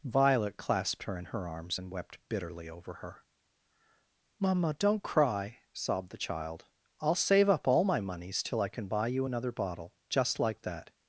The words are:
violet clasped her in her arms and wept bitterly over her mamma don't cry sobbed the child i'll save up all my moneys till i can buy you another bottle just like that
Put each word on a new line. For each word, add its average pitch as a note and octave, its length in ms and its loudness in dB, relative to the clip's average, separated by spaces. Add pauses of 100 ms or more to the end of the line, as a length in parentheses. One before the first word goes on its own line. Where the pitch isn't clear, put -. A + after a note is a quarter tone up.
violet C3 540 4
clasped - 460 -2
her F#2 140 -4
in F2+ 80 -6
her F#2+ 220 -4
arms E2 320 -6
and F#2 140 -8
wept F2+ 280 -8 (100)
bitterly E2+ 400 -6
over E2+ 260 -10
her - 300 -12 (1120)
mamma F3+ 360 2
don't G#3 280 2
cry A2 560 2 (140)
sobbed F#2+ 380 -4
the - 60 -12
child D#2+ 500 -6 (340)
i'll E3+ 160 2
save G3 320 4
up F3 180 2
all C#3 160 6
my F3+ 180 2
moneys F#2 420 -6
till A#2 180 -2
i G2 80 2
can G2+ 200 -6
buy G#2+ 200 0
you C3 180 0
another B2 300 -4
bottle F2 420 -4 (140)
just - 300 0
like A2+ 240 0
that E2 280 -8 (180)